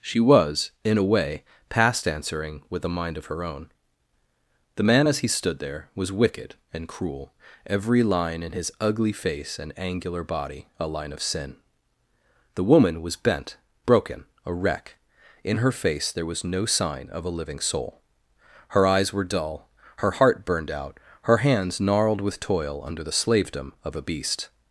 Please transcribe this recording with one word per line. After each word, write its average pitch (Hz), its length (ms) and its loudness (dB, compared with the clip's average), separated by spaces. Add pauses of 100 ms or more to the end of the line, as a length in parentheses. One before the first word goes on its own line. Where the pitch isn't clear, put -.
She - 180 -2
was, 113 520 6 (120)
in 110 140 4
a 101 60 4
way, 87 400 2 (260)
past 117 380 2
answering 78 640 -6
with 87 120 -6
a 87 60 -2
mind 85 280 -4
of 78 100 -12
her 85 160 -6
own. 78 260 -10 (1040)
The 107 80 0
man, 123 240 6
as 143 120 2
he 117 100 -2
stood 82 300 -2
there, 73 360 -10
was 95 180 -2
wicked - 420 0 (180)
and 82 160 -8
cruel, 69 460 -8 (320)
every 113 360 2
line 85 400 2
in 82 100 -8
his 87 280 -6
ugly 107 320 2
face 73 460 -6
and 76 180 -10
angular 90 480 -6
body 73 440 -8 (120)
a 80 80 -4
line 76 240 -8
of - 100 -10
sin. 69 340 -6 (1000)
The 92 100 -2
woman 98 380 6
was 85 140 -6
bent, - 420 -2 (260)
broken, - 400 2 (220)
a 90 80 -4
wreck. 90 400 -2 (480)
In 107 160 -2
her 123 140 2
face 78 400 -2
there 82 140 -4
was 85 180 -6
no 92 200 -2
sign 76 460 -2
of 82 140 -8
a 90 60 -4
living 78 280 -6
soul. - 420 -6 (680)
Her 95 180 6
eyes 95 260 2
were 98 120 -2
dull, 80 440 -4 (280)
her 101 160 0
heart 127 320 4
burned 80 260 -2
out, 71 300 -8 (220)
her 117 160 6
hands 104 420 2
gnarled 104 400 4
with 101 200 -4
toil 73 440 -2
under 80 180 -8
the 78 80 -6
slavedom 80 640 0 (100)
of - 120 -6
a 76 80 -4
beast. - 460 -6 (220)